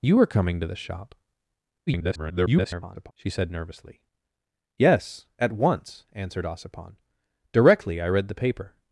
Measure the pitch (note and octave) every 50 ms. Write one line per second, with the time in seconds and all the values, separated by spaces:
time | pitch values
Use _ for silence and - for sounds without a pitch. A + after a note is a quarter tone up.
0 | - C3+ F#3+ B3+ A#3 - - G#2 F#2 F2 F2 E2+ E2+ F2 F#2 - - - F#2 F2+
1 | G2 _ - _ _ _ _ _ _ _ _ _ _ _ _ _ _ F3 C#3 E2+
2 | E2 F2 - D#2 D#2 D#2 F2 F2+ F2+ G#2+ C3 F3 - - F2+ F2 F2 F2+ F#2 -
3 | _ - _ _ _ G2 - - F#2 E2+ F2 E2 E2 E2 - - - - - _
4 | _ _ _ _ _ _ _ _ _ _ _ _ _ _ _ - B2 F3 E3+ -
5 | - - - - _ _ _ _ B2 A#2 A2 G#2 B2+ F3+ C#3+ E2+ _ - - -
6 | _ _ _ G2+ F#2+ F#2 - F#2+ F2 E2+ E2+ - - - - - E2+ F2+ G2+ _
7 | _ _ _ _ _ _ _ _ _ _ - A#2 A#2 D#3+ G#3 - - G2 E2+ E2+
8 | E2+ F2 F#2 G2 G2 G2 G#2 - B2+ B2+ A#2+ - G#2 - _ _ _ _